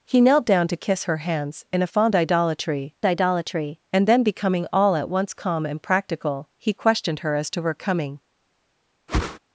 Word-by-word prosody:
He 250 -1 +4
knelt 265 +2 +6
down 180 -6 +4
to 175 - -3
kiss 195 0 -1
her 165 -3 0
hands, 155 -2 -5
in 180 - +1
a 180 - +1
fond 215 +3 +2
idolatry 160 -4 0
idolatry, 175 -4 -1
and 195 +1 +4
then 240 +3 +6
becoming 190 -5 0
all 195 0 +4
at 150 - -2
once 190 +1 -2
calm 165 -5 -3
and 150 +1 -5
practical, 160 -7 -2
he 215 - -2
questioned 200 -8 0
her 150 -2 -1
as 150 +1 -2
to 170 - -4
her 165 -1 -1
coming. 150 -6 -4
175 Hz, 175 wpm, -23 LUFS, 155-195 Hz, -, knelt